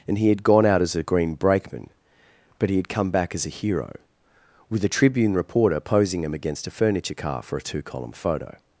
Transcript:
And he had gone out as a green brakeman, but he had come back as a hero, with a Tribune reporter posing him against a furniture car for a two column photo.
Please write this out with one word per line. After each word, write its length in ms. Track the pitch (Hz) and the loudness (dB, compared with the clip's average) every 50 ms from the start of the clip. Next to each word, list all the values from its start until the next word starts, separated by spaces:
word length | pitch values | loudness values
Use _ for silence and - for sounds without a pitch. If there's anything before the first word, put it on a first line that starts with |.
| _ | _
And 100 | - 98 | -4 -2
he 120 | 101 110 107 | 2 4 2
had 140 | 104 101 - | 2 4 4
gone 220 | 113 107 107 107 | 6 6 6 6
out 160 | 104 98 87 | 6 4 2
as 140 | 90 85 - | 2 0 -2
a 80 | 85 82 | -6 -2
green 320 | - 92 87 85 82 80 | 0 0 0 0 0 -2
brakeman, 560 | 73 - 95 98 98 - - - 58 - - _ _ _ _ _ _ _ _ _ _ _ _ _ _ | 0 2 2 2 2 -2 -6 -14 -14 -16 -18 _ _ _ _ _ _ _ _ _ _ _ _ _ _
but 100 | 113 95 | -2 0
he 80 | 98 | 0
had 120 | 95 90 _ | -2 -2 _
come 220 | - 107 98 95 | -2 -2 -2 0
back 240 | 87 92 90 - - | 0 -2 -2 -2 -6
as 100 | 80 76 | -8 -8
a 100 | 76 - | -8 -8
hero, 360 | - - 104 95 78 58 50 50 - _ _ _ _ _ _ _ _ _ _ _ _ _ _ | -6 -4 -2 -2 -2 -4 -8 -14 -20 _ _ _ _ _ _ _ _ _ _ _ _ _ _
with 140 | 110 107 98 | -4 -2 0
a 60 | 98 | 0
Tribune 440 | - - 139 135 127 123 113 104 95 | 2 4 2 4 4 2 0 2 2
reporter 460 | 92 82 - - 117 113 98 80 76 | 0 -2 0 2 2 2 4 2 -2
posing 440 | - - 110 104 104 92 92 87 82 | -2 2 2 2 2 2 0 -4 -4
him 100 | 76 76 | -4 -6
against 340 | 78 69 80 73 - - | -4 -6 -6 -6 -6 -10
a 40 | 80 | -14
furniture 420 | - - 110 110 101 90 - - 78 | -2 0 0 0 0 -2 -4 -6 -10
car 280 | - - 78 69 60 | -6 -6 -6 -6 -6
for 160 | 57 - - | -8 -8 -8
a 60 | 69 - | -8 -6
two 200 | - - 76 71 | -6 -8 -8 -8
column 300 | - - 64 62 58 57 | -8 -10 -10 -10 -12 -14
photo. 480 | - - 90 80 69 - - - - _ _ _ _ | -4 -2 -2 -2 -2 -6 -12 -18 -20 _ _ _ _